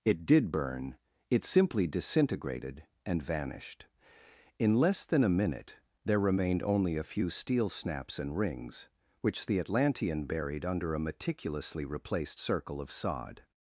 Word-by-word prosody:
It 80 0 +2
did 155 0 +7
burn; 65 -1 -3 0.3
it - - +3
simply 175 - +4
disintegrated 70 - -1 0.2
and 85 -3 -1
vanished. 75 -2 -6 0.7
In 110 -1 +4
less 170 - +4
than 145 -6 +4
a - - +4
minute 85 -7 0 0.3
there 105 -1 +3
remained 95 -2 +2
only 100 -5 +2
a 80 - -2
few 85 +2 -2
steel 120 +4 0
snaps 80 -7 -5
and 70 +4 -4
rings, 65 - -4 0.3
which - - -1
the - - +2
Atlantean 110 - +1
buried 75 +1 -4
under 90 -3 -2
a 75 - -2
meticulously 80 - -4
replaced 75 +1 -4
circle 70 0 -2
of 70 - -9
sod. - - -4
85 Hz, 145 wpm, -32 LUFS, 70-105 Hz, 0.7 s, did